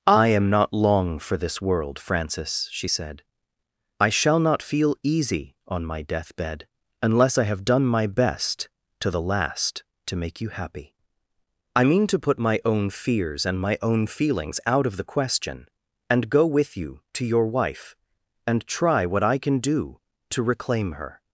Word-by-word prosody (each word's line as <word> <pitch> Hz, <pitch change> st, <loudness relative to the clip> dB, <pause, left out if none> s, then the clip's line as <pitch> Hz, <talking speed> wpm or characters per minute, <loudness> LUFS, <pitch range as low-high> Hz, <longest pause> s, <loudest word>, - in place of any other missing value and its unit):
I 110 Hz, +1 st, +8 dB
am 100 Hz, -2 st, +3 dB
not 105 Hz, +1 st, +3 dB
long 100 Hz, -6 st, +2 dB
for -, -, -3 dB
this -, -, -2 dB
world, 80 Hz, -7 st, -2 dB
Francis," 80 Hz, -2 st, -2 dB
she -, -, -5 dB
said." 75 Hz, -1 st, -1 dB, 0.8 s
I 105 Hz, -, +6 dB
shall 150 Hz, +9 st, +4 dB
not 160 Hz, -2 st, +2 dB
feel 150 Hz, 0 st, +1 dB
easy 150 Hz, -2 st, -1 dB
on 90 Hz, -2 st, -5 dB
my 80 Hz, -1 st, -7 dB
deathbed, 80 Hz, 0 st, -7 dB, 0.4 s
unless 125 Hz, +4 st, +5 dB
I 130 Hz, -, +5 dB
have 105 Hz, -3 st, -4 dB
done 125 Hz, +3 st, +4 dB
my 115 Hz, -3 st, +2 dB
best 125 Hz, +5 st, 0 dB, 0.3 s
to 100 Hz, -, 0 dB
the 90 Hz, -2 st, -2 dB
last 95 Hz, +2 st, -1 dB, 0.2 s
to -, -, -5 dB
make 85 Hz, -2 st, -6 dB
you 115 Hz, -, -6 dB
happy. -, -, -11 dB, 0.8 s
I 125 Hz, -, +6 dB
mean 180 Hz, +11 st, +5 dB
to 190 Hz, -2 st, +1 dB
put 140 Hz, -5 st, 0 dB
my 115 Hz, -1 st, +1 dB
own 105 Hz, -3 st, 0 dB
fears 95 Hz, -, -2 dB
and 95 Hz, 0 st, -1 dB
my 100 Hz, +2 st, -1 dB
own 115 Hz, -1 st, +1 dB
feelings 150 Hz, +4 st, -1 dB
out 135 Hz, +4 st, +3 dB
of 120 Hz, -6 st, -2 dB
the 95 Hz, -, -6 dB
question, 115 Hz, -, -1 dB, 0.4 s
and 120 Hz, -2 st, +2 dB
go 145 Hz, +5 st, +5 dB
with 145 Hz, -6 st, 0 dB
you 75 Hz, -7 st, -9 dB
to 125 Hz, -, -1 dB
your 115 Hz, -1 st, +2 dB
wife, 125 Hz, +2 st, -3 dB, 0.5 s
and 115 Hz, -2 st, 0 dB
try 165 Hz, -, +2 dB
what 100 Hz, +3 st, 0 dB
I 130 Hz, +6 st, +3 dB
can 140 Hz, 0 st, 0 dB
do 140 Hz, +1 st, -2 dB, 0.3 s
to -, -, +2 dB
reclaim 115 Hz, -5 st, -2 dB
her. 70 Hz, -, -12 dB
110 Hz, 175 wpm, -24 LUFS, 95-130 Hz, 0.8 s, I